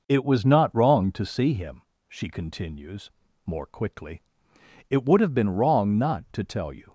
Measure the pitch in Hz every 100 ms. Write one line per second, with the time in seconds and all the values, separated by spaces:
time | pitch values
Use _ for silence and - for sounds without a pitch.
0 | - 139 131 131 110 147 139 117 123 139
1 | 95 - 101 - 135 117 80 65 _ _
2 | _ - 85 - 80 - 85 73 73 101
3 | - _ _ _ - 80 69 - 147 -
4 | 76 - _ _ _ _ _ - _ 139
5 | 131 202 202 123 104 92 135 139 101 104
6 | 147 101 - - 95 113 78 67 -